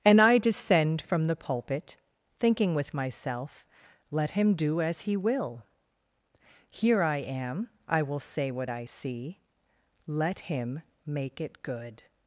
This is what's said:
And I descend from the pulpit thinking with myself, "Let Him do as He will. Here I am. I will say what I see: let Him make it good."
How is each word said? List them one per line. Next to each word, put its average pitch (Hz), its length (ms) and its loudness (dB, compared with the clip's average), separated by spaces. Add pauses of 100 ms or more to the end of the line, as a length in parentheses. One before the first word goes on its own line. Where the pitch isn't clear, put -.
And 208 180 10
I 233 160 8
descend 165 640 2
from 160 260 0
the 165 80 0
pulpit 135 600 -6 (420)
thinking 226 340 2
with 147 200 -2
myself, 131 720 -6 (440)
"Let 151 220 -2
Him 208 240 4
do 156 260 0
as 165 200 -2
He 202 140 -2
will. 185 480 -2 (1040)
Here 226 340 2
I 151 140 0
am. 131 520 -6 (180)
I 160 140 2
will 143 180 -4
say 139 300 -4
what 127 220 -6
I 120 160 -8
see: 127 560 -10 (680)
let 156 340 -4
Him 131 420 -6 (240)
make 143 340 -6
it - 220 -8
good." 117 420 -10 (220)